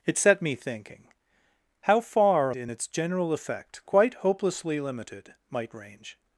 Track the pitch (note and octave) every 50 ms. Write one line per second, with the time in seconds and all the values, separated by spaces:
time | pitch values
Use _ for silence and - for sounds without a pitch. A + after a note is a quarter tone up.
0 | _ - D#3 - - G#3 G3 F#3+ E3+ D#3 C3 - - C#3 A#2 G#2+ G#2 - - -
1 | _ _ _ _ _ _ _ _ _ _ _ _ _ _ _ _ - - G#3 A#3
2 | A3+ - - A3+ G3+ G3+ F#3 D#3 C#3 C3 B2 B2 B2 A#2 A#2 - - - - E3
3 | E3 E3+ F3+ F#3 F3 E3 D#3 C#3 - - A#2 G2 - _ - - _ - - G3
4 | G#3+ B3 - - - F#3+ G3 F#3+ G#3 F#3 E3+ - - E3 D3+ D3 C#3 C#3 C3 A#2
5 | G#2+ - - G2 _ - - _ _ _ C#3 A#2+ A2+ - - A2 G2+ G#2 G#2 G#2+
6 | G#2+ - - _ _ _ _